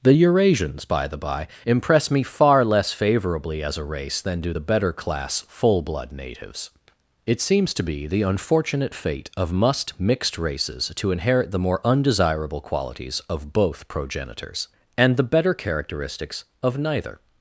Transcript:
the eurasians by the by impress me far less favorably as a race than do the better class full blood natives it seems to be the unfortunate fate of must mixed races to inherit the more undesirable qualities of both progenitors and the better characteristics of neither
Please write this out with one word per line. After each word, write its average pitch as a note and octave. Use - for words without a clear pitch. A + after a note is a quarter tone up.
the C3+
eurasians F3
by C#2+
the D2
by D2
impress B2
me C#3
far C#3
less G#2+
favorably F2
as D2
a D#2
race C#2+
than F2+
do E2
the E2
better G2
class C#2+
full G#2
blood C#2
natives B1+
it A#2
seems G3
to -
be D2+
the F#2+
unfortunate C#3
fate -
of F2+
must A2+
mixed A2+
races C#2+
to G2
inherit A2
the F#2+
more F2+
undesirable F2+
qualities C2
of D2+
both G2
progenitors -
and B2+
the C#3
better D#3+
characteristics D2+
of B2+
neither D3